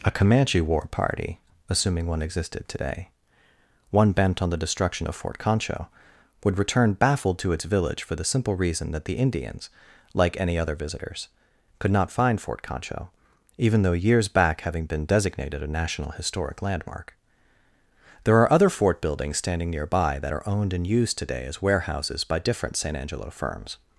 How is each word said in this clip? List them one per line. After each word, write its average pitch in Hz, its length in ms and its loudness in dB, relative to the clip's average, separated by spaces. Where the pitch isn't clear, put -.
A - 60 2
Comanche 107 520 4
war 78 280 0
party - 480 -4
(assuming 87 380 0
one 80 160 -2
existed - 440 -6
today, - 420 -6
one 104 220 6
bent 92 280 4
on 90 80 0
the 85 140 0
destruction - 420 -2
of - 100 -4
Fort - 220 -8
Concho) - 520 0
would 95 140 2
return 107 360 4
baffled 117 440 2
to 95 140 -2
its 82 140 -2
village 90 360 0
for - 140 -6
the 82 100 -6
simple 113 300 0
reason 82 380 -2
that 78 120 -6
the - 140 -4
Indians, 82 500 -2
like 87 240 2
any 87 180 0
other 80 160 0
visitors, - 540 -8
could 98 140 0
not 98 180 2
find 123 320 0
Fort - 220 -8
Concho, - 480 -10
even 113 240 4
though 90 240 2
years 113 200 4
back 85 340 2
having 80 260 -4
been 78 180 -4
designated 78 560 0
a 71 60 -6
National 76 460 -4
Historic - 500 -6
Landmark. - 520 -6
There 110 140 6
are 117 140 6
other 190 200 6
fort 95 300 2
buildings 73 360 -2
standing 85 320 -2
nearby 76 540 0
that 71 100 -4
are - 160 -6
owned 101 240 0
and 87 160 -2
used 113 300 2
today 64 260 -6
as 67 180 -8
warehouses 87 640 0
by 82 160 0
different - 380 -4
San 78 180 -4
Angelo 67 340 -8
firms. 50 500 -8